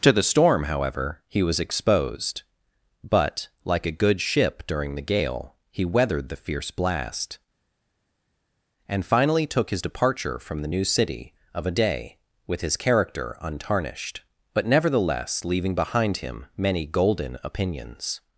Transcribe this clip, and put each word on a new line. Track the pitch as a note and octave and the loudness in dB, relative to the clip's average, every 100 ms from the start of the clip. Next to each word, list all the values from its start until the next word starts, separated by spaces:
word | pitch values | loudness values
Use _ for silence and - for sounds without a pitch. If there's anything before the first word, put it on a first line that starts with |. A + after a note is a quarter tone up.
To | D3 | 6
the | G#2 | 6
storm, | - D3+ E3 G#2 | 4 4 6 4
however, | D2 D2 C2+ C#2 C#2 D2+ _ | 0 0 -2 -2 -6 -6 _
he | G#2 | 0
was | F2 E2 | 2 0
exposed; | E2 - - F#2+ C2 - - - _ _ _ _ _ _ | -2 0 4 4 2 -4 -8 -8 _ _ _ _ _ _
but, | - G2+ D2+ - - _ | 0 2 2 -4 -12 _
like | - F2 | -2 0
a | E2+ | -2
good | D#2+ G#2 F#2+ | 2 2 2
ship | - D3+ G2 - | 0 2 0 -2
during | - D2+ C#2+ | -6 -4 -2
the | C#2+ C#2+ | -6 -2
gale, | G2+ C#2+ B1 - _ _ | 0 0 -4 -10 _ _
he | - | -4
weathered | F2+ A#2 B2 D2+ C2+ | 0 2 2 0 -4
the | |
fierce | D2+ - C#2+ - | -10 -6 -6 -6
blast, | - F2+ E2 A#1 - - - _ _ _ _ _ _ _ _ _ _ _ _ _ _ - | -2 -2 -2 -6 -8 -10 -10 _ _ _ _ _ _ _ _ _ _ _ _ _ _ -4
and | G2 | -4
finally | F2+ A#2 C#3+ D#3+ D3+ | 2 2 4 2 2
took | C3 A2 | 0 0
his | F#2+ | -2
departure | - - B2+ - C#2+ A#1+ | -4 0 0 0 -6 -8
from | - D#2 | -6 -6
the | D2+ | -2
new | F2+ | 0
city | F#2+ - A2+ A#1 A#1+ _ _ | 0 2 0 -2 -12 _ _
of | E2+ E2+ | -6 -2
a | |
day, | F2 G#2+ C2 A#1 _ _ _ - | 0 0 -2 -8 _ _ _ -6
with | F2 | -4
his | E2 - | -2 -2
character | B2+ A#2 F#2+ - A#1+ - | 2 2 2 -4 -8 -8
untarnished, | D#2+ D2 - G2+ C#2+ - - - _ _ _ | -8 -8 0 0 0 -8 -12 -12 _ _ _
but | - | -2
nevertheless | A2 C#3+ D#3+ C3 F2+ B1+ A#1 - | 4 4 4 2 2 0 -4 -6
leaving | F2 F2+ F#2 | -2 0 0
behind | F2+ D#2+ A#2 A2 F2+ | 0 0 0 0 -2
him | B1 A#1 - - | -6 -10 -12 -2
many | G2 F2+ | 0 0
golden | D2+ F2+ G2 F2+ C2+ B1 | 0 2 2 2 -4 -8
opinions. | D2 - F#2+ D2 A1+ - - - _ | -8 -4 -2 -4 -10 -10 -10 -10 _